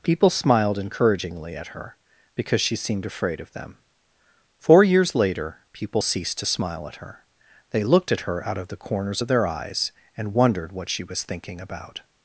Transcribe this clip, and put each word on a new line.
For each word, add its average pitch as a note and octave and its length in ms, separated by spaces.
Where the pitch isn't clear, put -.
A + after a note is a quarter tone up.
People E3+ 280
smiled G#2 480
encouragingly F2+ 760
at D#2 120
her - 280
because A2+ 260
she - 140
seemed G#2 300
afraid F#2 340
of - 140
them. - 240
Four F3 260
years F#3 300
later F2+ 440
people G#2+ 300
ceased - 380
to - 80
smile E2 420
at - 80
her. - 300
They G#2+ 140
looked D#3+ 280
at G#2 100
her F2 240
out G2 120
of F#2 100
the G2 80
corners G2+ 460
of A#2+ 80
their A#2+ 200
eyes - 440
and G#2+ 180
wondered G2 380
what F#2 180
she - 140
was F2+ 200
thinking F2 360
about. F2+ 420